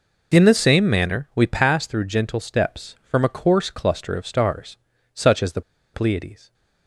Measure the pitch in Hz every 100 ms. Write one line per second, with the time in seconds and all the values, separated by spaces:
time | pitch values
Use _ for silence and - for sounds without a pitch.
0 | _ _ _ 165 196 226 131 151 196 95
1 | 90 101 143 - 117 - 135 156 - 113
2 | 98 110 110 117 - 120 - - - -
3 | _ 131 127 - 175 185 - - 95 87
4 | - 90 - - 110 - - - _ _
5 | _ - 127 107 95 - - _ _ -
6 | 113 95 - 101 _ _ _ _